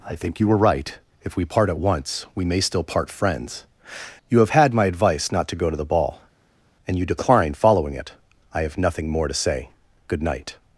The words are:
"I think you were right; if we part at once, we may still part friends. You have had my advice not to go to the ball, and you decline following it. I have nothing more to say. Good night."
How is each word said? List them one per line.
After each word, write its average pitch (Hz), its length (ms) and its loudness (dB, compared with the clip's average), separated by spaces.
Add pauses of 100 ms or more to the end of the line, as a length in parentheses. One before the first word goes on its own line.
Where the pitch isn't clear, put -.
"I 87 100 -8
think - 240 -6
you 107 80 4
were 107 100 4
right; 92 400 2 (240)
if - 140 -12
we 92 100 -2
part 101 240 2
at 80 100 -4
once, 82 560 -2
we 92 120 -4
may 90 160 0
still 87 220 -2
part - 260 -4
friends. 67 560 -4 (640)
You 117 100 6
have 110 100 6
had 143 240 4
my 107 120 4
advice 90 460 0
not 82 180 0
to 92 60 -6
go 82 140 0
to 78 60 -2
the 73 100 -6
ball, 78 360 -2 (640)
and 92 120 -2
you 92 60 0
decline 87 500 2
following 85 400 2
it. - 180 -12 (400)
I 80 100 -2
have 78 160 -6
nothing 85 300 -2
more 78 200 -2
to 69 60 -6
say. 64 360 -4 (360)
Good 76 160 -4
night." 73 360 -6 (180)